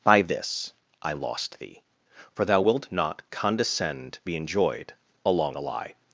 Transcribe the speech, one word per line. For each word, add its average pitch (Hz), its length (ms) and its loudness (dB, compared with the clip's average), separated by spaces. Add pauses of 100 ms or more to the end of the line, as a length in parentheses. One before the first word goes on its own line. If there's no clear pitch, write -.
By 104 180 8
this - 520 -6 (280)
I 78 120 -4
lost 67 460 -6
thee, - 240 -16 (500)
for 107 100 -2
thou 98 180 4
wilt 110 320 2
not 82 300 -2 (100)
condescend 92 920 -2
be 85 120 -4
enjoyed 80 580 0 (320)
along 80 320 2
a 69 60 -8
lie. 117 340 -8 (180)